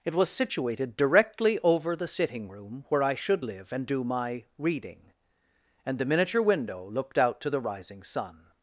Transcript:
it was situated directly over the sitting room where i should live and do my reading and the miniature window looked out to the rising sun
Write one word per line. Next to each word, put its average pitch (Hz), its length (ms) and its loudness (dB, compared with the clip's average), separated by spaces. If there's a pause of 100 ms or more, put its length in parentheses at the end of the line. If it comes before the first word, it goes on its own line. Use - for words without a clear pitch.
it 160 120 -4
was 180 140 4
situated 127 680 -2
directly 208 640 4
over 170 320 4
the 165 120 -6
sitting 120 420 -2
room 104 400 -14
where 143 140 2
i 139 100 2
should 170 320 -2
live 98 300 -10
and 127 120 -4
do 131 200 0
my 123 400 -4 (120)
reading 135 540 -6 (760)
and 135 140 -4
the 127 60 0
miniature 180 380 2
window 104 460 0
looked 127 300 -2
out 123 220 2
to 143 100 -2
the 139 80 0
rising 101 460 -6
sun 95 400 -4 (180)